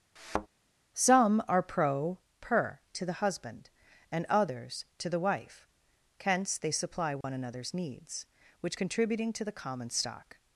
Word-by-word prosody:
Some 230 Hz, -4 st, +8 dB
are 180 Hz, 0 st, +4 dB
pro 155 Hz, +2 st, 0 dB, 0.2 s
per -, -, +1 dB
to 185 Hz, -, -4 dB
the 180 Hz, -, -2 dB
husband 195 Hz, -1 st, -3 dB, 0.4 s
and 165 Hz, +2 st, -2 dB
others 125 Hz, -, +1 dB
to 175 Hz, -, -3 dB
the 175 Hz, 0 st, 0 dB
wife; 195 Hz, +3 st, -2 dB, 0.5 s
hence 195 Hz, 0 st, +2 dB
they 155 Hz, -, -2 dB
supply 165 Hz, -2 st, -1 dB
one 135 Hz, -1 st, -6 dB
another's 125 Hz, -1 st, -6 dB
needs, 165 Hz, -3 st, -6 dB, 0.4 s
which 175 Hz, -1 st, -3 dB
contributing 225 Hz, +3 st, 0 dB
to 225 Hz, -, -4 dB
the 210 Hz, -, -4 dB
common 130 Hz, -, -8 dB
stock. -, -, -2 dB
175 Hz, 135 wpm, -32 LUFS, 140-200 Hz, 0.5 s, Some